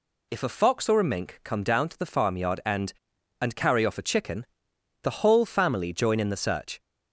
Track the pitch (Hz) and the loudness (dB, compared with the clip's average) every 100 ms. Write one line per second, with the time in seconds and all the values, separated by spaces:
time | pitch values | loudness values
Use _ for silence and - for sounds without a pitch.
0 | _ _ _ 120 127 - 220 247 - 220 | _ _ _ -6 -6 2 2 2 2 2
1 | 175 92 92 - - 104 101 117 160 - | 2 -2 -4 -12 -6 -2 0 0 0 -6
2 | 175 143 104 92 90 90 110 101 98 - | -4 0 0 0 -2 -2 -2 -2 -2 -8
3 | _ _ _ _ 120 - 165 120 110 - | _ _ _ _ -6 -2 0 2 2 -2
4 | - 214 - 92 - _ _ _ _ _ | -2 -2 -2 -8 -10 _ _ _ _ _
5 | 131 - 214 226 226 - 175 107 87 85 | -6 2 4 4 4 0 0 0 -4 -2
6 | 113 110 104 98 - 80 - - _ _ | 0 2 0 -2 -2 -4 -6 -16 _ _
7 | _ | _